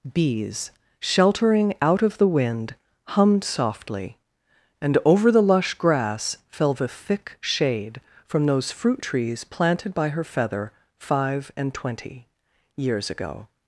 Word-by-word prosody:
Bees, 125 Hz, -8 st, -2 dB, 0.3 s
sheltering 210 Hz, +1 st, +4 dB
out 170 Hz, +8 st, +4 dB
of 215 Hz, -2 st, +2 dB
the 200 Hz, -, +6 dB
wind, 120 Hz, -9 st, -1 dB, 0.3 s
hummed 200 Hz, -1 st, +4 dB
softly, 110 Hz, -, -4 dB, 0.6 s
and 145 Hz, 0 st, +2 dB
over 200 Hz, +10 st, +7 dB
the 225 Hz, -2 st, +6 dB
lush 190 Hz, -2 st, +3 dB
grass 125 Hz, -11 st, 0 dB
fell 145 Hz, -3 st, 0 dB
the 130 Hz, -1 st, -3 dB
thick 200 Hz, +10 st, -6 dB
shade 120 Hz, -4 st, -1 dB, 0.3 s
from 150 Hz, -2 st, 0 dB
those 135 Hz, -2 st, +1 dB
fruit 250 Hz, +4 st, -1 dB
trees 115 Hz, -3 st, -3 dB
planted 175 Hz, +3 st, -1 dB
by 155 Hz, -3 st, -1 dB
her 165 Hz, +2 st, -4 dB
feather 110 Hz, -6 st, -4 dB, 0.3 s
five 140 Hz, -1 st, -2 dB
and 140 Hz, -1 st, -4 dB
twenty, 125 Hz, 0 st, -9 dB, 0.5 s
years 120 Hz, -7 st, -2 dB
ago. -, -, -9 dB
145 Hz, 130 wpm, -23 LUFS, 120-190 Hz, 0.6 s, over